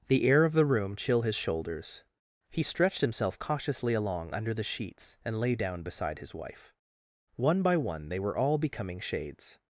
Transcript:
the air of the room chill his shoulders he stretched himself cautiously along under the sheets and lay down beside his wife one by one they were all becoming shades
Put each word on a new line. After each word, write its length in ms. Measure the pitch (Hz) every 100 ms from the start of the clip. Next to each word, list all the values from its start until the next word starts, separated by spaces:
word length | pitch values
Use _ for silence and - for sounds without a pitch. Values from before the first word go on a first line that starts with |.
| -
the 200 | 131 123
air 160 | 143
of 100 | 160
the 120 | 156
room 300 | 147 123 98
chill 260 | 101 - 120
his 140 | 117
shoulders 680 | 107 - 82 82 78 - - _ _ _ _ _
he 140 | -
stretched 380 | - - 180 -
himself 380 | 127 - 98 -
cautiously 540 | - 151 - 135 120
along 400 | 110 104 87 82
under 200 | 107 110
the 100 | 110
sheets 540 | 104 - 117 - - -
and 160 | - 110
lay 160 | 123
down 280 | 117 95 87
beside 360 | 85 - 80 76
his 140 | -
wife 400 | 82 - - - _ _ _ _ _ _
one 260 | - 131 185
by 160 | 180 175
one 320 | 113 80 76
they 100 | 92
were 180 | 101 95
all 200 | 135 151
becoming 420 | 151 - 95 90
shades 600 | - 80 73 - - - _